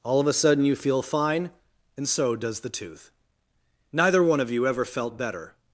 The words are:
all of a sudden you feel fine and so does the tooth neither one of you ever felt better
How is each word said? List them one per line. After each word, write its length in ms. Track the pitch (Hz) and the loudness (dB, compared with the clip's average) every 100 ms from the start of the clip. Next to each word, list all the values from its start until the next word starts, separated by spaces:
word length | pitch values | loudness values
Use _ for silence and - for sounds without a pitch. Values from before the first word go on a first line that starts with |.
all 160 | 120 135 | 2 2
of 60 | |
a 80 | 143 | 2
sudden 320 | 143 160 143 | 4 4 4
you 100 | 139 | 2
feel 280 | 139 143 131 | 2 0 0
fine 480 | - 151 151 160 175 _ _ _ _ | 0 -2 0 -2 -4 _ _ _ _
and 140 | - 139 | -8 -4
so 260 | - 131 | 0 0
does 260 | 113 117 107 | 0 -4 -6
the 100 | 123 | -10
tooth 400 | - 90 71 - _ _ _ _ _ _ _ _ | -10 -12 -16 -20 _ _ _ _ _ _ _ _
neither 300 | 151 180 185 | 0 2 4
one 160 | 170 147 | 4 2
of 100 | 120 | 0
you 160 | 117 | 0
ever 180 | 127 123 | 0 0
felt 360 | 120 135 117 113 | -4 -4 -6 -6
better 360 | 120 92 76 _ _ | -8 -8 -12 _ _